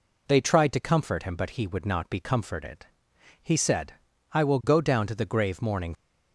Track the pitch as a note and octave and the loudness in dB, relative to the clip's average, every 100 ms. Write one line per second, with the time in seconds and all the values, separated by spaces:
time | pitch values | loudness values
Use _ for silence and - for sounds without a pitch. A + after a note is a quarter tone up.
0 | _ _ - C#3 - E3 D3+ B2+ - D#3+ | _ _ 2 2 4 2 4 -2 0 0
1 | - F2 G2 E2+ F#2 - G2 F#2 G2+ F2 | 0 -4 -4 -6 -6 -4 -6 -4 -2 -4
2 | - G2 - B2 - E2 D2 - - _ | -4 -8 -2 -4 -2 -8 -10 -16 -20 _
3 | _ _ - _ - D#3+ - G2 D2 - | _ _ -20 _ -2 0 2 -2 -4 -16
4 | _ _ _ D#3 C#3+ C#3 C3 D#3 D3 B2 | _ _ _ 0 2 2 4 4 4 0
5 | G#2 G#2+ G#2+ A2+ G2+ F2+ A#2 G2+ E2+ E2 | 0 -4 -2 0 0 -2 -2 -2 -4 -8
6 | _ _ _ | _ _ _